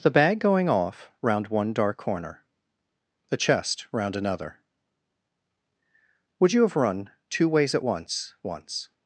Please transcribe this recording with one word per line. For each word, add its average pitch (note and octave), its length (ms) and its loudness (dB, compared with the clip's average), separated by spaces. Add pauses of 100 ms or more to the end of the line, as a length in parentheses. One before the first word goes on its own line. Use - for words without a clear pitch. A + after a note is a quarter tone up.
The D3 140 4
bag F3 220 4
going F#3+ 280 2
off G2 440 -2 (120)
round G#2+ 260 0
one G#2+ 240 -2
dark G#2 240 0
corner; E2+ 480 -8 (840)
the B2 60 -2
chest - 540 -2
round G2+ 240 -2
another. F#2 440 -6 (1800)
Would F#3 140 4
you A#3+ 80 4
have G#3 160 2
run G2+ 340 0 (180)
two E3 200 0
ways D3+ 260 2
at C#3 80 0
once F#2 600 -6
once? - 480 -12 (160)